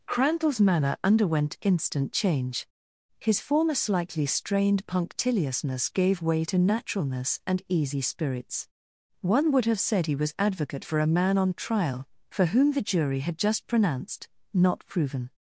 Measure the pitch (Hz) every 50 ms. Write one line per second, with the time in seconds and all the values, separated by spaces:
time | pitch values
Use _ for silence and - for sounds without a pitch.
0 | _ - - 233 262 294 330 330 - 311 254 - 202 196 180 160 139 139 - -
1 | - 190 214 220 214 165 160 151 147 151 - _ - 202 185 165 - - - 143
2 | 139 - - - - 190 151 135 127 127 120 - - _ _ _ _ _ _ _
3 | _ _ _ _ - 220 208 - - - 285 302 330 320 294 - - - 202 180
4 | 175 - - 160 147 139 - - _ - 202 196 202 202 202 190 - - 180 185
5 | 170 - - - - 254 247 208 151 135 123 - - 135 131 127 - - _ -
6 | 180 185 196 180 165 160 160 160 160 - - 180 180 190 214 226 - - - -
7 | 147 135 131 127 127 - - - _ - 185 180 - - 185 165 147 135 143 139
8 | 131 - - - 160 139 131 123 - _ - - - _ _ _ _ _ _ _
9 | _ _ _ _ - 175 208 269 311 320 262 262 220 220 226 190 - - 226 190
10 | 160 160 143 139 151 151 - - 196 208 190 185 151 - - 135 - - 160 151
11 | 156 156 160 175 180 190 196 196 190 185 180 - - - 233 214 175 143 127 127
12 | 135 _ - - - _ - - 185 165 180 247 285 294 262 285 208 - - 175
13 | 151 139 135 135 139 175 165 - - 208 220 - _ - 233 226 214 175 135 127
14 | - - - - - _ _ - - _ - 185 180 185 - - - _ - 185
15 | 151 135 139 127 123 127 _ _ _ _